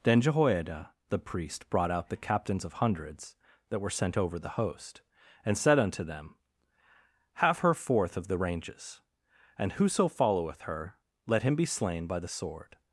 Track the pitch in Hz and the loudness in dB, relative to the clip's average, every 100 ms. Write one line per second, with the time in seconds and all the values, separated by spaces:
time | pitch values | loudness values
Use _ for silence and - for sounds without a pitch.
0 | - 120 139 151 147 90 80 78 - _ | 6 6 6 4 4 2 -2 -10 -12 _
1 | _ 98 - 90 80 - - 98 87 87 | _ -6 -4 -6 -6 -10 -2 0 2 0
2 | - - - 104 - 95 87 - 120 85 | -4 -10 -2 -2 0 -2 -4 0 0 0
3 | 76 78 - _ _ _ _ 107 101 - | -6 -14 -18 _ _ _ _ -4 -4 -2
4 | 95 104 90 85 82 - 104 - - - | 0 0 0 -2 -6 -2 -4 -4 -16 -20
5 | _ _ - - 110 104 247 147 101 - | _ _ -20 -6 -2 2 4 6 4 -2
6 | 82 76 78 - _ _ _ _ _ _ | -8 -8 -14 -20 _ _ _ _ _ _
7 | _ _ _ - 175 175 175 160 - 117 | _ _ _ 0 2 4 2 2 2 2
8 | 90 - 92 90 90 85 - - - - | 2 -4 -4 0 0 -2 -6 -14 -18 -18
9 | _ _ _ _ _ - 101 - 202 - | _ _ _ _ _ -4 -4 2 2 4
10 | 180 - 120 95 82 - - 80 82 _ | 0 2 2 2 -2 -8 -8 -8 -8 _
11 | _ _ - 113 131 151 170 - 101 85 | _ _ 0 2 2 0 0 0 -2 -2
12 | 85 90 87 - 87 78 - - _ | -4 -6 -6 -8 -8 -10 -16 -20 _